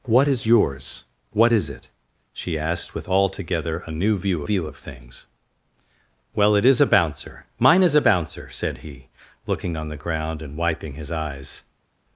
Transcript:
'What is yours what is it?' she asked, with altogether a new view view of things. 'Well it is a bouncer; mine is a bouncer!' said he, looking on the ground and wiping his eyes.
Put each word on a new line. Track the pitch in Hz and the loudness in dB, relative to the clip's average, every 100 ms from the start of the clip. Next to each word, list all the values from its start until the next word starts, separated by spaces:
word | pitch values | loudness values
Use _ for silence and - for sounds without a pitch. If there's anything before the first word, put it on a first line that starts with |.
'What | - 117 143 | 4 4 4
is | 127 110 | 0 4
yours | 117 80 67 - - _ _ _ | 4 4 -4 -12 -14 _ _ _
what | 104 113 | 2 4
is | 113 78 | 4 0
it?' | 65 - _ _ _ _ | -8 -14 _ _ _ _
she | - - 78 | -10 -4 -2
asked, | 78 87 - | -2 -2 -4
with | 82 82 | -8 0
altogether | 95 98 - 85 85 80 80 | 2 2 -2 -4 -2 -2 -4
a | - | -4
new | 78 104 101 | -2 0 0
view | 98 85 | 0 -2
view | 71 101 78 | 0 -2 -2
of | - | -8
things. | - 62 64 - - _ _ _ _ _ _ _ _ _ _ - | -12 -12 -14 -16 -18 _ _ _ _ _ _ _ _ _ _ 0
'Well | 104 | 4
it | 104 | 4
is | 117 127 | 4 4
a | 135 | 4
bouncer; | 104 82 76 - - - _ | 4 2 -4 -12 -16 -20 _
mine | 123 180 | 4 6
is | 180 143 | 4 4
a | |
bouncer!' | 123 92 80 - 67 | 4 2 0 -8 -12
said | - 82 65 | -6 -4 -4
he, | 73 65 64 _ - _ - | -10 -12 -16 _ -20 _ -4
looking | 90 92 80 | -2 -2 -2
on | 78 | -4
the | 76 | -6
ground | 87 80 78 78 | -4 -2 -2 -4
and | 73 76 | -6 -2
wiping | 85 85 76 | -2 -2 -6
his | 69 73 | -8 -4
eyes. | 82 78 69 67 - _ _ _ _ _ | -4 -4 -6 -10 -12 _ _ _ _ _